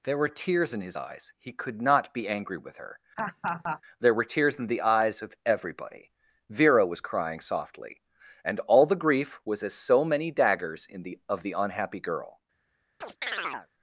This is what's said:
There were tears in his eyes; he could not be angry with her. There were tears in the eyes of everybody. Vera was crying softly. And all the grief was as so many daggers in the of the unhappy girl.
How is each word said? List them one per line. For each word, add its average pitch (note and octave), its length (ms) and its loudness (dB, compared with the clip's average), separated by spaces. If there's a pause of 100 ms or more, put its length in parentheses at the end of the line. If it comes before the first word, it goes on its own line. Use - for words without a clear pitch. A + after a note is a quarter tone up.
There C#3 140 -2
were D3 120 2
tears E3+ 440 -2
in G#2+ 80 -4
his F2+ 160 -10
eyes; - 420 -10
he - 140 -14
could A#2 300 -8
not C3+ 320 2
be G#2+ 160 -6
angry G2+ 280 -6
with - 200 -14
her. - 200 -16 (1040)
There A#2+ 120 6
were A2+ 120 2
tears D3 340 0
in B2 80 -6
the G#2+ 160 -2
eyes A2 400 2
of A2 100 -14 (140)
everybody. - 680 -4 (380)
Vera A#2 360 6
was E2+ 140 -6
crying D#2+ 400 -4
softly. - 600 -6 (420)
And F#2+ 160 -2
all B2+ 240 8
the E3+ 120 2
grief D3 500 0
was G#2 160 -2
as G2+ 100 -4
so C3+ 320 4
many D#3+ 260 -2
daggers F2+ 560 0
in F#2+ 180 -14
the F2+ 240 -10
of F#2+ 140 -4
the F#2+ 100 -6
unhappy G2 480 -4
girl. - 420 -6 (1400)